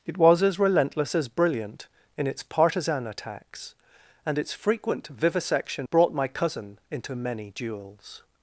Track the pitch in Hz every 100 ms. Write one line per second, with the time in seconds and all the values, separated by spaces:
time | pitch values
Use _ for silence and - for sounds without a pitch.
0 | - 180 165 170 196 180 196 180 139 151
1 | 143 175 123 - 170 123 104 123 - _
2 | _ - 139 127 - - 160 180 156 143
3 | 117 101 113 104 _ - - _ _ _
4 | _ _ - 147 147 - 202 226 226 165
5 | - 120 165 170 - 147 - - 131 165
6 | 170 147 135 - 165 127 101 101 _ 147
7 | - 123 123 113 104 - 117 104 98 104
8 | - - _ _